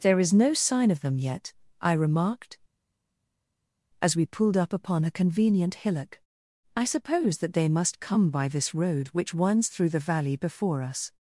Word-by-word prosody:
'There 190 -2 +5
is 185 0 +3
no 235 +8 +7
sign 255 -6 +3
of 170 -7 0
them 135 -2 -2
yet,' 130 -1 -6 0.3
I 170 0 +2
remarked, 165 - -1 1.4
as 180 -2 +3
we 165 -1 +2
pulled 215 +3 0
up 180 -3 +1
upon 180 -4 -2
a 165 - -1
convenient 185 +2 +2
hillock. 170 -11 -5 0.6
'I 235 - +1
suppose 300 - 0
that 165 +1 -4
they 165 -2 +2
must 165 +3 +1
come 200 -3 +2
by 140 -2 -2
this 140 0 -2
road 160 -5 -2
which 175 +2 -4
winds 200 +7 +2
through 175 -5 -1
the 160 -3 -3
valley 150 -5 -1
before 170 -1 -3
us. 130 +1 -6
175 Hz, 175 wpm, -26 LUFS, 155-205 Hz, 1.4 s, no